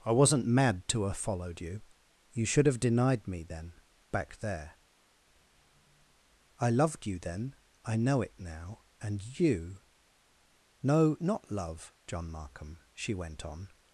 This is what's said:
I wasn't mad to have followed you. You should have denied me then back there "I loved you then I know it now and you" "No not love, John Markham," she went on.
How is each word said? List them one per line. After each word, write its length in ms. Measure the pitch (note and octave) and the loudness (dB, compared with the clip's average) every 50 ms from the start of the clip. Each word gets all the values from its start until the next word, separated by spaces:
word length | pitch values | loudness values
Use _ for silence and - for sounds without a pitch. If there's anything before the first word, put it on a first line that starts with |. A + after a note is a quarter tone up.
| - | 0
I 80 | A2+ | 2
wasn't 360 | A2+ B2 C#3+ B2 D#3 B2+ - | 6 6 8 8 6 4 2
mad 400 | A#2 A#2+ C3 C#3 B2 G2+ F2+ - - | 4 4 6 6 4 2 0 -4 -2
to 140 | - A2+ G2 | -2 0 0
have 140 | G2 - | -2 -2
followed 440 | - - A2+ G2+ F2+ F2+ F2+ E2+ - | -4 -4 -4 -4 -4 -6 -8 -10 -10
you. 200 | F2 E2 F#2 G#2 - - - _ _ _ _ _ _ _ | -10 -10 -10 -10 -12 -16 -20 _ _ _ _ _ _ _
You 140 | - A#2 A2+ | -4 -4 -2
should 200 | - - D3+ C#3 | 2 4 6 6
have 140 | D3 C3 A2+ | 6 4 4
denied 480 | B2+ B2 A#2 A#2+ B2 C3 C3 G#2+ - | 2 4 4 4 4 4 2 0 -2
me 160 | G2 F#2 F2 D#2+ | -8 -8 -8 -8
then 360 | - E2+ D#2+ E2 F2 E2+ - _ _ _ _ _ _ | -10 -10 -10 -10 -14 -16 -20 _ _ _ _ _ _
back 260 | - G2+ E2 - - | -6 -6 -6 -6 -12
there 420 | - - G#2+ F#2+ D#2 D2 D#2 - _ _ _ _ _ _ _ _ _ _ _ _ _ _ _ _ _ _ _ _ _ _ _ _ _ _ _ _ _ _ _ _ _ _ _ _ - | -8 -6 -6 -6 -6 -10 -14 -18 _ _ _ _ _ _ _ _ _ _ _ _ _ _ _ _ _ _ _ _ _ _ _ _ _ _ _ _ _ _ _ _ _ _ _ _ -2
"I 100 | B2 A#2+ | 0 2
loved 360 | A#2 B2 D3+ E3 - - - | 4 4 4 2 0 -6 -6
you 140 | G#2+ F#2+ F2 | -6 -6 -6
then 360 | - F2 E2+ G2 A#2 C3+ - _ _ _ _ _ _ | -6 -8 -6 -6 -8 -8 -10 _ _ _ _ _ _
I 120 | - A2+ | -2 0
know 240 | A2 A2+ C3 C#3+ B2+ | 2 2 2 2 0
it 120 | G2+ - - | 0 -4 -8
now 460 | - F#2+ E2+ D#2+ D#2+ E2+ F#2 G#2+ _ _ _ _ _ | -14 -12 -12 -12 -12 -12 -14 -14 _ _ _ _ _
and 380 | - G#2 G#2 G2+ F#2+ A#2 C3+ - | -8 -6 -6 -6 -8 -12 -2 2
you" 420 | F3+ D#3 A#2 E2+ E2 F2 G2 - _ _ _ _ _ _ _ _ _ _ _ _ _ _ _ _ _ _ _ _ | 2 2 2 0 -2 -10 -14 -16 _ _ _ _ _ _ _ _ _ _ _ _ _ _ _ _ _ _ _ _
"No 360 | - C3 D3 D#3+ D#3+ D#3 D3 - | 0 2 4 6 6 4 4 0
not 320 | E3 E3+ A3 - - - | -2 -2 -2 -2 -6 -8
love, 400 | G#2 G2+ F2 D#2+ D#2+ E2+ - - _ _ _ | -6 -6 -6 -6 -8 -12 -14 -20 _ _ _
John 240 | - - F2 E2+ E2 | -8 -8 -6 -6 -8
Markham," 560 | E2 D#2 D2+ C#2+ - - D#2 D2+ E2 - _ _ _ | -8 -10 -12 -12 -14 -14 -14 -14 -14 -18 _ _ _
she 200 | - - - G#2+ | -10 -6 -6 -4
went 300 | F2+ F2 D#2+ D#2 - - | -6 -6 -10 -10 -12 -12
on. 260 | D#2 D2 E2 G2 - - _ _ _ | -12 -10 -12 -14 -14 -18 _ _ _